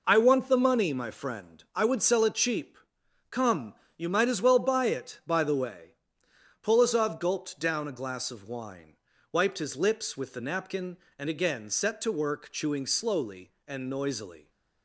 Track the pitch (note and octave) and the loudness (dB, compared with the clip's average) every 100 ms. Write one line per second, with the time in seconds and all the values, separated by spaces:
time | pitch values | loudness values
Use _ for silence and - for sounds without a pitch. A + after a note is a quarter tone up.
0 | - G#3+ A#3+ C4 B3+ B3+ B3+ B3 F#3 C3 | 4 6 6 4 4 4 4 4 0 -2
1 | A#2+ - C#3 A2 F2 D#2+ _ F3+ A#3 B3+ | -6 -6 -6 -6 -12 -20 _ 0 0 2
2 | - A#3 A3 - B3 G#3 - _ _ _ | 4 4 2 2 0 -2 -6 _ _ _
3 | _ _ _ B3 B3+ F3+ A2 - _ - | _ _ _ 0 2 2 -4 -14 _ -8
4 | E3+ G3+ A#3+ G3+ A#3+ B3+ C4 C4 B3 C3+ | -2 2 2 4 4 4 4 2 0 -2
5 | - - - E3 D3 C#3+ B2 F#2 E2+ _ | -6 -16 -2 0 2 0 -2 -8 -20 _
6 | _ _ _ _ _ _ - A3+ A#3+ A#3 | _ _ _ _ _ _ 2 4 4 4
7 | G#3+ E3 F3 F#3+ - - D#3+ D#3 D3 B2+ | 0 0 -2 -2 -6 -4 -2 -2 -4 -6
8 | C3 B2+ - A2+ G2 A#2+ G#2+ F#2 D#2+ _ | -6 -4 -6 -8 -10 -10 -10 -14 -20 _
9 | _ _ _ E3 F#3+ F#3+ C#3+ B2+ G3 A3 | _ _ _ 0 0 0 -6 2 2 2
10 | - - C3 B2 B2 F#3 F#3 F#3+ F3+ F3 | -4 -4 -8 -6 -4 -6 -4 -6 -6 -12
11 | _ - C#3+ D#3 F3 B2 G#2+ - G3+ A3+ | _ -8 -6 0 0 -2 -4 -2 -2 -2
12 | A#3 E3 D3 D3 - - D3+ C#3+ C3 - | -4 -2 -2 -4 -8 -4 -2 -2 -2 -2
13 | A3+ F#3+ A2+ F#2+ F#2 _ - C3+ C3 C3+ | 0 -2 -2 -8 -18 _ -10 -8 -4 -2
14 | C#3 A2+ G2 D#2+ _ _ _ _ | -2 -4 -10 -16 _ _ _ _